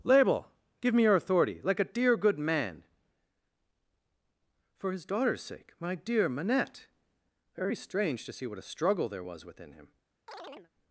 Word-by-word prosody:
Label! 275 - +5 0.3
Give 245 -1 +1
me 235 - +6
your 215 -2 +7
authority, 185 0 +2
like 195 0 0
a 200 - +3
dear 240 +4 +3
good 210 -6 +2
man. 145 - -1 1.9
For 190 - -4
his 185 -3 -8
daughter's 220 +7 0
sake, - - -14
my 175 +1 -4
dear 220 +4 +1
Manette!" 190 - -2 0.7
Very - - -2
strange 180 - -3
to - - -10
see 130 - -7
what 105 -3 -10
a 95 - -12
struggle 175 - 0
there 95 -3 -8
was 90 -3 -12
within - - -18
him! - - -24
190 Hz, 155 wpm, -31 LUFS, 150-225 Hz, 1.9 s, your